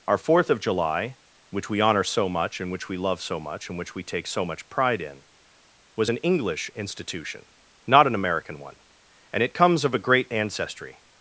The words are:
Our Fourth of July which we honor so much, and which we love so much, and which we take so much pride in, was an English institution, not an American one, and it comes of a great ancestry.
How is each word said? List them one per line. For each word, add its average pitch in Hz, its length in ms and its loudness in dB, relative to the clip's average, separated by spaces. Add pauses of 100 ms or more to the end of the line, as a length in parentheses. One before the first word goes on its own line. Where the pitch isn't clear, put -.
Our 104 100 4
Fourth 165 320 4
of 131 100 4
July 92 580 -2 (340)
which 98 180 -6
we 104 120 0
honor 107 220 6
so 101 240 0
much, 90 320 -4
and 92 120 -6
which 92 180 -8
we 92 80 -4
love 90 240 -2
so 85 180 -6
much, 76 300 -10
and 90 80 -8
which 87 160 -10
we 92 100 -8
take - 220 -6
so - 180 -4
much 82 260 -8
pride 123 320 0
in, 71 200 -12 (760)
was 110 160 0
an 117 100 0
English 139 580 -2
institution, - 720 -10 (420)
not 139 180 8
an 127 80 2
American 85 460 -2
one, 71 160 -16 (580)
and 101 80 0
it 123 120 2
comes 175 300 6
of 127 120 2
a 113 40 0
great 127 320 2
ancestry. 98 680 -4 (220)